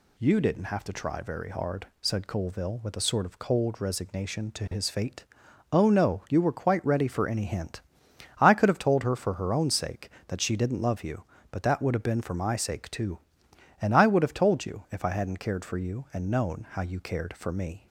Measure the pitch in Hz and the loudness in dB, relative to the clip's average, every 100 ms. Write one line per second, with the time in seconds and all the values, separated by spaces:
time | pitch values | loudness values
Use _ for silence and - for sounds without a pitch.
0 | _ _ 120 214 120 - 95 104 - 98 | _ _ 2 4 2 0 -6 -6 -6 -6
1 | 85 80 85 82 82 92 87 95 - _ | -6 -6 -8 -8 -8 -6 -4 -6 -12 _
2 | - 104 90 110 92 95 90 120 110 98 | -4 -4 -2 -4 -4 -4 -4 -4 -6 -4
3 | - 113 92 - - 123 117 113 98 95 | -2 -2 -2 -8 0 2 2 -2 -4 -4
4 | 90 95 98 - 107 - 101 104 - 104 | -4 -6 -4 -6 -6 -6 -6 -4 -2 -2
5 | 117 - - - - - _ 160 214 202 | -4 -6 -20 -20 -20 -20 _ 4 6 6
6 | 143 92 - 147 175 - 180 190 139 143 | 4 2 0 2 2 0 0 2 2 2
7 | 135 - 101 113 98 95 82 - _ _ | 0 0 0 -2 -2 -4 -6 -12 _ _
8 | _ _ - - 160 208 202 170 143 139 | _ _ -20 6 6 8 4 4 2 2
9 | 123 127 - 92 92 123 156 - - - | 2 0 -2 -2 0 0 2 0 -2 -8
10 | - - - 92 - 107 123 110 113 113 | -18 -20 -10 -4 -2 0 0 0 0 0
11 | 80 76 - - _ 98 117 139 135 120 | -4 -10 -12 -20 _ -2 0 2 0 0
12 | 120 113 - 87 98 117 - 78 - - | 0 -2 -2 -2 -2 -2 -4 -6 -8 -6
13 | 107 80 _ _ _ - - _ 107 127 | -6 -6 _ _ _ -20 -20 _ 4 6
14 | 220 196 151 - 196 160 - 104 - - | 6 6 2 2 2 2 -2 -10 -10 -4
15 | 92 95 95 92 - 95 - 92 90 107 | -2 -2 -2 -4 -4 -4 -4 -4 -4 -6
16 | 139 95 92 123 104 - - - 90 92 | -8 -6 0 0 0 -4 -8 -6 -4 -6
17 | - 87 87 - 87 92 87 92 _ | -6 -6 -6 -6 -6 -4 -6 -8 _